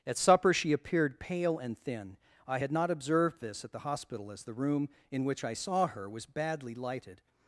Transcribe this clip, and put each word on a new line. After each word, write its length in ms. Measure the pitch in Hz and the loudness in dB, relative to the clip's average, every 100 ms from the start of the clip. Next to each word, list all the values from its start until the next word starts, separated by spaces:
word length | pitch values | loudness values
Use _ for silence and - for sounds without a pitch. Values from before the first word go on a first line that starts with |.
"At 120 | - 123 | -4 2
supper 360 | - 185 196 | 8 8 8
she 180 | 170 165 | 4 2
appeared 480 | 147 - 170 147 127 | 0 2 2 2 -2
pale 400 | - 180 175 160 | -8 -2 -2 -2
and 180 | 127 110 | -4 -6
thin; 400 | - 117 98 95 _ _ - | -6 -8 -10 -16 _ _ -6
I 120 | 131 | -4
had 140 | 135 | 0
not 200 | 156 170 | 2 2
observed 500 | 165 131 160 170 - | -2 2 4 4 0
this 240 | 113 101 | -10 -10
at 80 | 113 | -12
the 80 | 113 | -10
Hospital, 500 | 143 143 - 113 101 | -6 -6 -6 -10 -10
as 140 | 101 | -12
the 80 | - | -12
room 360 | 113 139 147 143 _ _ | -2 0 0 -2 _ _
in 140 | 131 | -2
which 180 | 135 135 | -2 -2
I 100 | 123 | -4
saw 340 | 113 - 185 175 | -6 -2 2 2
her 220 | 104 98 | -2 -10
was 180 | 110 - | -10 -8
badly 480 | - 156 160 123 | -4 -4 -4 -8
lighted. 460 | 117 123 127 - 92 _ _ | -8 -6 -6 -10 -20 _ _